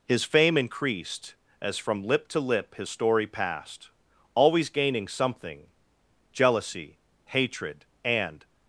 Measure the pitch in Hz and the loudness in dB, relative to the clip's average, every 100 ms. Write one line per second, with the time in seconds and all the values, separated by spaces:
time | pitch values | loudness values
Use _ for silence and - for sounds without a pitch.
0 | - 120 - 156 165 160 120 - 139 98 | 2 0 4 4 6 4 0 -4 -4 -4
1 | 80 - - - _ _ 101 - - 104 | -8 -14 -14 -20 _ _ -6 -4 -2 -2
2 | 98 151 - 160 131 110 - - 95 - | 0 0 0 -4 0 -2 -2 -10 -10 -2
3 | 113 113 107 - 92 78 - - - _ | 2 2 0 -4 -6 -6 -12 -20 -20 _
4 | _ _ _ 117 147 165 143 143 139 120 | _ _ _ 4 4 4 0 -2 0 -2
5 | 95 - 131 117 90 73 - _ _ _ | -6 -2 -2 -2 -14 -14 -20 _ _ _
6 | _ _ _ - 127 113 - 92 73 _ | _ _ _ 2 4 4 -2 -10 -12 _
7 | _ _ _ 131 127 - 80 71 _ _ | _ _ _ -2 -2 -4 -10 -10 _ _
8 | 120 117 90 76 _ _ | -2 -2 -2 -8 _ _